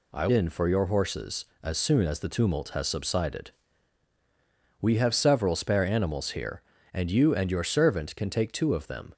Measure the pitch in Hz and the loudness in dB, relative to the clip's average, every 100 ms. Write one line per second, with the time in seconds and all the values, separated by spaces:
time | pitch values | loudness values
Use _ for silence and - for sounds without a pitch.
0 | _ - 85 120 85 - 87 92 92 101 | _ -2 2 2 2 0 2 2 2 0
1 | 95 - 50 - - _ - 80 - 147 | 0 -4 -8 -10 -12 _ -6 -4 2 4
2 | 82 73 90 - 110 76 69 78 69 78 | 4 0 -4 0 0 0 -4 -4 -4 -4
3 | - 92 80 - - _ _ _ _ _ | -2 -2 -2 -6 -14 _ _ _ _ _
4 | _ _ _ _ _ _ _ _ 110 113 | _ _ _ _ _ _ _ _ 0 2
5 | 123 117 147 139 98 82 - 101 92 110 | 2 2 2 4 2 -2 0 0 2 0
6 | 90 71 - - 57 - _ _ _ 95 | 0 -2 -6 -8 -8 -10 _ _ _ -4
7 | 87 104 151 95 95 87 85 - 160 92 | 0 4 4 4 0 0 0 2 2 2
8 | 76 - 101 117 113 - 160 85 - 57 | -6 -6 -4 -2 -2 -2 -2 -2 -4 -12
9 | 50 | -12